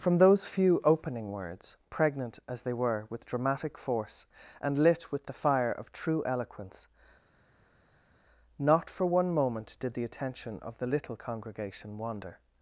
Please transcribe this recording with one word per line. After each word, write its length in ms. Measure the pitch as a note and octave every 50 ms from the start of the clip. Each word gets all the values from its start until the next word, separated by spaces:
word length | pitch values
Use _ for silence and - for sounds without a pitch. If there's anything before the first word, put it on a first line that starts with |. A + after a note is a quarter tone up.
From 160 | - F3+ F3
those 300 | E3+ F#3 F#3+ G3+ G3 -
few 340 | - - G3 F#3+ F#3 F3 D3 -
opening 480 | D3 D#3+ D#3+ - D#3+ B2+ A#2 A2 G2+
words, 460 | G2+ G2+ F#2 E2+ F2 G2 - - - _ _ _
pregnant 480 | - - D#3+ D3+ C3+ C#3 B2+ A#2 - - _
as 160 | - B2 A#2 -
they 100 | B2+ B2
were 320 | A#2 B2 A#2+ A2+ G#2+ G#2+ -
with 160 | A2+ A#2 -
dramatic 500 | - - A#2+ B2+ C3+ C#3 C3+ - D3+ -
force, 480 | - - - B2 A2+ G#2+ - - - - _ _ - - - - -
and 160 | - C#3+ C#3+
lit 340 | C#3+ D3+ E3 E3 D#3+ - -
with 140 | - C3+ _
the 100 | - -
fire 380 | - - D3+ C#3 C3 B2 A#2 -
of 180 | - A#2 -
true 320 | - - - E3 D#3+ D#3+ -
eloquence, 640 | - B2+ B2+ A#2 - - - G2+ F#2+ - - - _ _ _ _ - - _ _ _ _ _ _ _ _ _ _ _ _ _ _ _ _ _ _ _ _ _ _ _ _ _ _ _ _ -
not 320 | C#3+ D3 D#3 E3 - -
for 160 | - - F#3
one 260 | F3 E3+ F3+ F3+ F3+
moment 460 | E3+ D#3 C#3 B2+ A#2 A2 A2 - - _
did 140 | - B2+ A#2+
the 100 | B2+ A#2+
attention 560 | A#2 - - C#3 C3 B2+ - - A#2+ A2 -
of 200 | - - A#2+ -
the 60 | B2+
little 300 | B2+ C3+ D3 - - A2+
congregation 800 | - - - A#2 A2+ G#2 A2+ G2 - G#2+ G2 - - - G#2+ G#2
wander. 440 | G#2 A2 A#2 A2 G#2 G2 F2+ E2+ _ _ _ _ _